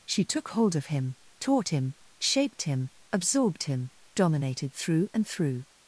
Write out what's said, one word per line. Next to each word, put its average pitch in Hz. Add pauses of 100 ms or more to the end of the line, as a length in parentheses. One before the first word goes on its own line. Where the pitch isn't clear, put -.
She -
took -
hold 214
of 143
him, 131 (240)
taught 262
him, 135 (240)
shaped -
him, 131 (240)
absorbed 185
him, 127 (240)
dominated 143
through 170
and 220
through. 135 (220)